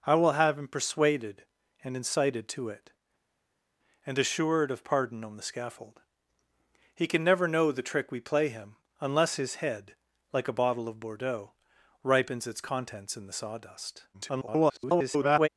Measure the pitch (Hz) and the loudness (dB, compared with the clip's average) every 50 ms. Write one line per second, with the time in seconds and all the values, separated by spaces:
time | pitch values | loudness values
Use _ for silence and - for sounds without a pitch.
0 | - - 151 165 170 160 143 147 160 151 147 143 143 - - 143 - - - 156 | 4 4 4 6 6 4 4 4 4 2 2 -2 -10 -8 -6 -6 -6 -4 2 4
1 | 151 151 151 131 113 104 101 - - _ _ _ _ _ _ _ - 131 127 127 | 4 4 4 2 -4 -10 -12 -14 -20 _ _ _ _ _ _ _ -10 -8 -8 -6
2 | 120 - - 156 139 139 131 117 107 - - 143 123 110 101 - _ - _ _ | -6 -2 0 2 2 2 0 -2 -8 -8 -10 -8 -8 -8 -10 -12 _ -20 _ _
3 | _ _ _ _ _ _ _ _ _ _ _ _ _ _ _ _ _ _ _ _ | _ _ _ _ _ _ _ _ _ _ _ _ _ _ _ _ _ _ _ _
4 | _ 143 131 139 131 - - - 160 156 160 160 151 135 131 113 _ - 151 139 | _ -4 0 0 0 0 0 -2 0 0 0 0 0 -2 -4 -8 _ 0 0 0
5 | 127 117 117 110 110 107 107 107 - - - 120 120 120 - - 120 107 107 _ | 0 -2 -8 -12 -12 -14 -14 -12 -12 -10 -10 -8 -10 -10 -12 -14 -20 -20 _ _
6 | _ _ _ _ _ _ _ _ _ _ _ _ _ _ _ _ _ _ _ - | _ _ _ _ _ _ _ _ _ _ _ _ _ _ _ _ _ _ _ -4
7 | 170 - - 165 160 175 190 175 180 165 160 165 160 156 135 131 131 - - 147 | -2 2 2 2 6 4 4 4 4 2 4 4 4 4 2 0 -6 -2 -4 -4
8 | 131 - 135 120 117 - 151 147 156 143 113 113 101 104 104 _ _ _ _ _ | -4 -2 -8 -10 -6 -2 0 0 0 0 -2 -8 -14 -16 -20 _ _ _ _ _
9 | 151 139 139 156 165 156 - - 135 123 - - 165 147 113 104 101 101 - _ | -6 -2 2 2 2 2 0 -4 -6 -6 -6 -6 -4 -4 -4 -6 -12 -18 -20 _
10 | _ _ _ _ _ _ - 131 123 - 117 120 123 123 123 120 113 117 110 110 | _ _ _ _ _ _ -4 -2 -2 -2 0 2 2 2 2 -2 -4 -8 -8 -10
11 | 110 110 107 104 127 131 123 110 101 - _ _ _ _ _ _ _ _ _ _ | -12 -12 -10 -6 -6 -6 -6 -6 -8 -14 _ _ _ _ _ _ _ _ _ _
12 | _ 131 131 131 127 - 131 120 - 120 107 - - - 139 127 123 - - 104 | _ 4 4 4 4 0 -4 -8 -8 -10 -10 -10 -8 -4 -4 -4 -4 -8 -12 -14
13 | 101 - - 117 101 95 90 - - 107 110 113 95 87 80 - - - - - | -10 -12 -12 -12 -12 -12 -10 -10 -8 -8 -10 -10 -12 -16 -16 -14 -14 -14 -14 -16
14 | - _ _ 98 - - 139 131 127 - 117 156 160 147 - - - 131 170 175 | -20 _ _ -16 -6 -4 -4 -4 -2 0 2 6 6 4 4 2 0 2 2 2
15 | 143 127 - 147 139 143 147 151 156 151 _ | 2 2 0 2 4 6 6 6 6 4 _